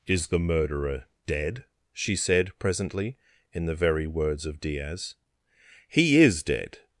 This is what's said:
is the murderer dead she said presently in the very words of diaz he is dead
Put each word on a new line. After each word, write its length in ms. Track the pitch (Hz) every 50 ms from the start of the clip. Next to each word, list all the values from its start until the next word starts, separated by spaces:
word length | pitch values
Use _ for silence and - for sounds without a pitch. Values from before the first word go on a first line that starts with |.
| _
is 200 | - 95 87 80
the 120 | - 90 85
murderer 640 | 85 85 82 80 78 73 73 71 71 69 69 67 - _ _ _ _
dead 400 | - 78 73 76 80 117 127 - _ _ _ _ _ _
she 220 | - - - 98
said 420 | 87 - - 92 90 92 95 - _
presently 580 | - 98 90 - 98 85 - 98 101 117 131 _ _ _ _ _ _ _ _
in 120 | 87 85
the 100 | 82 80
very 320 | 80 87 82 80 78 78
words 380 | 78 78 80 78 76 76 76 -
of 140 | 78 73 73
diaz 560 | - 78 73 71 71 73 82 95 - - - _ _ _ _ _ _ _ _ _ _ - - - _
he 300 | _ - 151 170 160 139
is 260 | 156 165 123 90 78 -
dead 360 | - 69 55 50 50 - - _ _ _ _